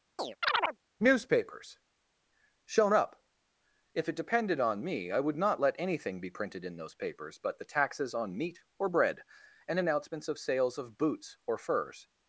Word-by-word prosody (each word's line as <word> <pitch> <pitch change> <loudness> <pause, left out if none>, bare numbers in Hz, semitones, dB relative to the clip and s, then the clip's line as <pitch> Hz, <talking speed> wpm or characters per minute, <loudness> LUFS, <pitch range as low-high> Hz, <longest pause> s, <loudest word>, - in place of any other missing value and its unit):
Newspapers! 410 - +3 0.9
Shown 210 -2 +5
up! 215 - +3 0.7
If 160 0 -2
it 165 - -1
depended 185 0 +1
on 110 -4 +1
me, 90 -3 -4
I - - +2
would 150 +2 0
not 205 0 +2
let 140 -1 +4
anything 160 - -3
be 90 -1 -8
printed - - -7
in 90 -2 -8
those 80 -1 -11
papers - - -8
but - - -4
the - - -10
taxes - - 0
on 110 -6 -3
meat 170 +2 -5 0.2
or 195 - +1
bread, 170 - +3 0.5
and - - +1
announcements 160 -2 0
of 155 - -3
sales 130 -1 +1
of 115 -4 -10
boots 300 - -2
or 485 0 -1
furs. - - -3
160 Hz, 160 wpm, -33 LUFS, 125-210 Hz, 0.9 s, Shown